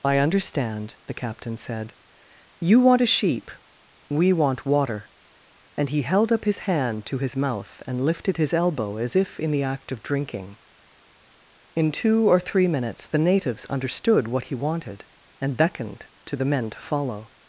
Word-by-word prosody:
"I 140 0 +3
understand," 140 - 0
the - - -6
Captain 115 -1 -7
said; 110 -2 -7 0.7
"you 205 +9 +6
want 250 0 +7
a - - +5
sheep, - - +2 0.6
we 170 +6 +3
want 145 -7 +1
water;" 135 -7 0 0.7
and 145 -2 -1
he 150 0 0
held 200 - +2
up 225 -1 +1
his 205 -1 +1
hand 125 - -1
to 135 - -3
his 135 0 -4
mouth 135 -2 -3
and 125 -1 -4
lifted 165 +5 0
his 155 -1 +1
elbow 150 -12 0
as 120 +2 -3
if 190 +1 +1
in 160 0 -2
the 145 -1 +1
act 135 0 -5
of 115 -5 -6
drinking. 105 -9 -5 1.2
In 155 -1 +2
two 220 +6 +3
or 180 - +7
three 185 0 +2
minutes 130 -8 -3
the 155 - 0
natives 170 - +1
understood 130 - +2
what 125 +2 -2
he - - -7
wanted, 140 -7 -4 0.4
and 135 -1 -2
beckoned 130 - -1 0.2
to 145 - -4
the 135 0 -2
men 135 -6 0
to - - -11
follow. 125 -7 -4
140 Hz, 170 wpm, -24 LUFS, 120-170 Hz, 1.2 s, want